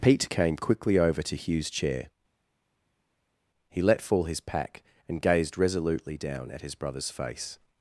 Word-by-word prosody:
Pete 130 +1 +6
came 85 -4 +2
quickly 100 +5 +2
over 85 -3 +4
to - - -4
Hugh's 80 -2 -2
chair; 65 -5 -2 1.6
he 90 - -3
let 110 +4 +6
fall 90 - +2
his 80 -2 -4
pack - - -6 0.3
and 85 -2 -4
gazed 85 -4 +3
resolutely 85 -4 0
down 70 -5 -7
at - - -11
his 70 -1 -8
brother's - - -5
face. - - -7
85 Hz, 155 wpm, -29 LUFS, 75-90 Hz, 1.6 s, Pete